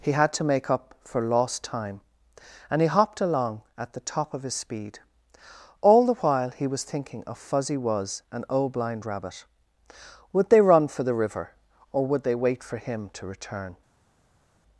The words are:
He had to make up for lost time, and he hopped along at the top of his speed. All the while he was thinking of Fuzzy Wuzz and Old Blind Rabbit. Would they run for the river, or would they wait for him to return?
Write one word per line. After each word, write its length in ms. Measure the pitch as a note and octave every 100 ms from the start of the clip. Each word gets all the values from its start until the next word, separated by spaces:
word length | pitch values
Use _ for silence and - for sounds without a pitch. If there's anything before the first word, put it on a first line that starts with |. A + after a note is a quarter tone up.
He 120 | -
had 200 | C#3+ D3+
to 100 | -
make 260 | D#3 C3+ -
up 260 | B2+ _ _
for 180 | - B2+
lost 420 | A2+ A#2+ B2 -
time, 380 | - A#2+ G#2 G2 _ _ _ - - - -
and 100 | D3+
he 60 | D#3+
hopped 340 | E3+ G#3+ -
along 400 | F#3 D3 A#2+ G#2+ _ -
at 160 | A#2+
the 60 | B2+
top 340 | - - D3+
of 80 | C3+
his 140 | C3
speed. 420 | - - A2 G#2 - _ _ _ _ - - - _
All 260 | G3+ A3+ B3
the 80 |
while 340 | A#3 D#3 C3 B2
he 160 | -
was 180 | C#3 C3+
thinking 400 | - D3+ C3 A#2 -
of 100 | A2+
Fuzzy 400 | - C#3+ C3+ C#3+
Wuzz 460 | A#2+ G#2+ G2 - _
and 120 | A#2+ -
Old 240 | C3+ C3+
Blind 320 | B2+ A#2 A2+
Rabbit. 400 | A2 G2+ F#2 - - _ _ _ _ - - - _
Would 160 | F#3 G3
they 120 | A3
run 260 | G3 E3 D3+
for 160 | -
the 100 | B2+
river, 380 | A#2 G#2+ F#2+ E2+ _ _ _ _
or 160 | C#3 C3+
would 160 | C#3+
they 120 | C3
wait 280 | A#2+ B2 B2+
for 160 | - A#2
him 320 | - A2+ G2
to 140 | - F#2
return? 500 | F#2+ - G2+ F#2+ F2 _ _ _ _ _ _ _ _ _